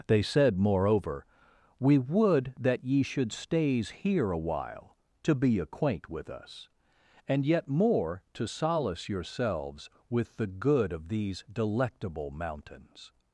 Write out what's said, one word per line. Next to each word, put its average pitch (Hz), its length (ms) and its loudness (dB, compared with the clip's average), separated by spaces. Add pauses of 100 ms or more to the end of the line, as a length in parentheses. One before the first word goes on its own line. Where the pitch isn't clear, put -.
They 107 140 6
said 127 360 4
moreover, 95 680 2 (540)
We 143 180 6
would 139 600 2
that 127 240 0
ye 135 200 2
should 123 280 -2
stays 139 580 0
here 175 420 0
a 85 60 -2
while, 71 600 -6 (260)
to 156 120 2
be 123 240 4
acquaint 92 500 -4
with 76 200 -8
us; - 400 -16 (580)
and 139 180 0
yet 156 220 0
more 135 560 0 (100)
to 117 140 -4
solace 147 680 -2
yourselves 85 800 -4 (220)
with 117 260 -2
the 113 100 -2
good 98 460 0
of 82 160 -10
these 101 420 -4
delectable 104 800 -4
mountains. 76 800 -12 (220)